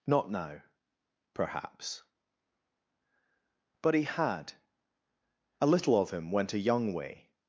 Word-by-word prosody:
Not - - +3
now, - - -6 0.7
perhaps. - - -5 1.8
But 160 - +4
he 155 -1 +5
had! 145 - -2 1.1
A 145 - +5
little 175 - +6
of 95 - 0
him 85 -1 -6
went 100 0 +1
a 105 - 0
young 115 -1 +2
way. 85 - -9
110 Hz, 110 wpm, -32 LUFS, 100-150 Hz, 1.8 s, little